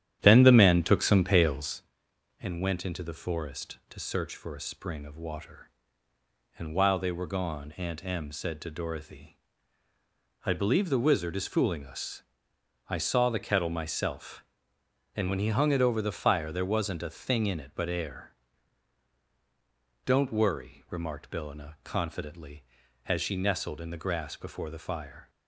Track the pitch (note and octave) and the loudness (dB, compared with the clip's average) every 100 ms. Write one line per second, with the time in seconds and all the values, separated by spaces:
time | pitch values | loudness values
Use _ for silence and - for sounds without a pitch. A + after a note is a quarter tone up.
0 | _ _ G2+ A#2 C3 A#2+ G2 F2 E2 F#2+ | _ _ 8 10 12 10 10 6 4 2
1 | - G2 E2+ F#2 D#2+ C#2+ D2 - _ _ | 6 4 6 6 4 0 -6 -10 _ _
2 | _ _ _ _ G#2 F2 F#2+ F#2+ F#2 E2+ | _ _ _ _ -6 -2 -2 -2 -4 -6
3 | E2 D#2+ - E2+ D2 C#2 - - _ - | -8 -8 -4 -4 -4 -10 -12 -16 _ -12
4 | - F#2 E2 - E2+ D2 - - F#2 D2+ | -6 -4 -4 -8 -12 -10 -12 -10 -8 -8
5 | D2 D2+ E2 D#2 - - - _ _ _ | -10 -10 -8 -8 -12 -20 -20 _ _ _
6 | _ _ _ _ _ - D#2+ E2 G2 F#2+ | _ _ _ _ _ -10 -4 2 2 2
7 | F#2 F2 F2 F#2+ F2+ D2+ D2 - F2 E2 | -2 -4 -4 -2 -2 -4 -8 -6 -6 -6
8 | F#2 F2+ D2+ D2 F2 D#2 E2 D#2 E2 D#2+ | -4 -4 -6 -6 -6 -6 -8 -6 -6 -6
9 | D2+ C#2+ D#2 _ _ _ _ _ _ _ | -8 -18 -20 _ _ _ _ _ _ _
10 | _ _ _ _ - E2+ G2+ D3+ F#3 C3 | _ _ _ _ -4 -2 0 0 0 0
11 | C#3 A#2 E2+ F#2 - E3+ A#2+ D#2+ C#2 - | 2 2 0 -4 -2 0 0 -2 -8 -12
12 | - - _ _ _ _ _ _ - F2 | -12 -12 _ _ _ _ _ _ -6 -4
13 | - B2+ B2 A2+ - G2+ E2+ E2 D#2+ - | 0 0 2 -2 0 0 0 -2 -4 -4
14 | F2 C#2 - - _ _ _ _ _ _ | -4 -4 -14 -18 _ _ _ _ _ _
15 | _ - F#2 G2 G#2+ A2 D3+ C#3 B2+ A2 | _ -4 -2 0 0 0 2 2 2 2
16 | G#2 - A#2 F#2 D#2 E2 F#2 A2 G#2 F2 | -4 0 2 2 0 -2 0 0 0 -4
17 | E2 - - A#2+ G#2 E2+ C#2 - E2+ F2 | -6 -8 -4 0 0 -2 -6 -6 -4 -2
18 | D2+ C2+ - _ _ _ _ _ _ _ | -4 -10 -18 _ _ _ _ _ _ _
19 | _ _ _ _ _ _ _ _ _ _ | _ _ _ _ _ _ _ _ _ _
20 | - C3 C3+ A2 G#2+ D2 C2 - _ F2 | 2 2 2 2 2 2 -8 -20 _ -6
21 | E2 D2 - E2+ D2+ D2 D2+ - - G2+ | -4 -6 -6 -6 -6 -10 -12 -14 -4 -2
22 | E2 - D2+ E2+ D2 C#2+ _ _ _ _ | -2 -4 -10 -12 -14 -16 _ _ _ _
23 | - F2 - F#2+ G2 F#2 - D#2 E2+ E2+ | -4 -2 -2 -2 0 -2 -4 -8 -8 -6
24 | G2 E2+ D2 - G2 - D#2+ D#2 - E2 | -4 -4 -6 -10 -12 -8 -8 -8 -6 -8
25 | D2 D#2+ - _ | -8 -16 -20 _